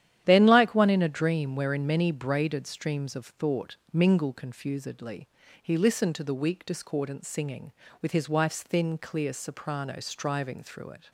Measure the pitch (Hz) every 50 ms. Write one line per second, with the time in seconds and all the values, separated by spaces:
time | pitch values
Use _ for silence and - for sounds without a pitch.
0 | _ _ _ _ _ 180 180 196 214 220 226 240 233 - - 214 208 202 196 190
1 | 175 156 139 - 160 165 165 160 147 135 131 139 139 139 139 143 139 143 156 165
2 | 175 170 156 123 123 131 139 143 151 160 151 139 127 - - - - 156 147 143
3 | 143 131 - 135 117 - _ _ 160 151 139 117 - - - _ _ _ - 160
4 | 175 185 190 175 156 139 123 - - 127 120 - - 143 139 139 131 127 120 -
5 | 120 117 104 - - _ _ _ _ - - - _ - 165 160 185 233 - -
6 | 214 180 156 - 151 143 139 131 143 160 180 _ - - 180 - - - - 147
7 | 139 135 139 - - - - - 151 143 127 - - 151 _ _ - - - _
8 | - 156 - 165 143 - 151 156 156 156 - - - _ - 175 170 165 160 156
9 | - - - 160 147 135 131 - - - 135 - - 151 147 143 139 135 - -
10 | - - - - - 147 143 143 139 127 - - 156 - - - - - - -
11 | - -